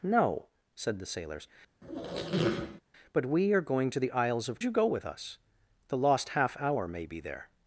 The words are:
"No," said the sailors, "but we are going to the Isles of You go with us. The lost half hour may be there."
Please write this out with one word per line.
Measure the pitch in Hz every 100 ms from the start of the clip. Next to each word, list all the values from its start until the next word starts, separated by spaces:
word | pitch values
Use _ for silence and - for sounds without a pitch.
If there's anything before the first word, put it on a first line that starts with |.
"No," | 180 233 131 80 - _ _
said | - - 98
the |
sailors, | 92 - 80 76 - - - _ - - - - - 190 - - - - _ - -
"but | 160
we | 127 160 196
are | 202
going | 143 131 131
to | 135
the | 127
Isles | 127 120 120 113
of | 113
You | 247
go | 226 220
with | 117
us. | - 73 - - _ _ _ _ _
The | 131
lost | 143 131 -
half | 147 127 -
hour | 143 139 87
may | 85
be | 82 82
there." | 76 67 - _